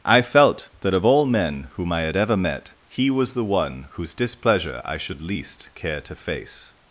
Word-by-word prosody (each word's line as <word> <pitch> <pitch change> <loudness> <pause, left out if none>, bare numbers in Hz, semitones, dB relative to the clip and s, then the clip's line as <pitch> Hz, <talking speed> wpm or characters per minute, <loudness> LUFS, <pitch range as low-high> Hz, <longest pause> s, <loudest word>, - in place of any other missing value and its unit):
I 120 +3 +7
felt 145 +4 +5
that 95 - 0
of 95 - +2
all 145 +2 +6
men 80 - -1
whom 90 -1 -5
I 85 -1 0
had 80 +2 -2
ever 105 +3 +3
met 95 -4 -3
he 130 +2 0
was 130 -1 +1
the 120 -3 -2
one 70 -10 -1
whose 85 -2 -6
displeasure 120 0 0
I - - -5
should - - -7
least 95 +5 -6
care - - -5
to - - -12
face. - - -6
100 Hz, 200 wpm, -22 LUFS, 85-125 Hz, -, I